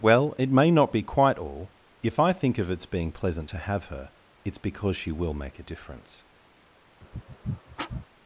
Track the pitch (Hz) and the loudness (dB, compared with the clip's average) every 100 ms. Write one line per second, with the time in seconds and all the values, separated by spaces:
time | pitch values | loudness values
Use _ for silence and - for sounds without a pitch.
0 | 110 120 147 - 131 131 160 165 139 107 | 8 6 4 0 4 6 6 6 4 2
1 | - - 135 - 78 71 95 _ _ _ | 0 2 4 2 -6 -10 -12 _ _ _
2 | 117 - 170 180 135 117 87 90 - 92 | -4 2 2 2 0 0 -2 -4 -4 -4
3 | 82 - 95 82 78 87 98 101 - 69 | -4 -2 -4 -4 -6 -8 -4 -6 -6 -14
4 | 67 _ _ _ 101 - 101 - 101 90 | -14 _ _ _ -10 -6 -8 -4 -4 -2
5 | - 78 85 73 69 - - 80 - 65 | -6 -4 -4 -4 -10 -14 -16 -14 -14 -18
6 | - - - _ _ _ _ _ _ _ | -16 -20 -20 _ _ _ _ _ _ _
7 | - - - - - - - - - - | -16 -16 -16 -12 -10 -10 -12 -12 -10 -10
8 | - _ | -14 _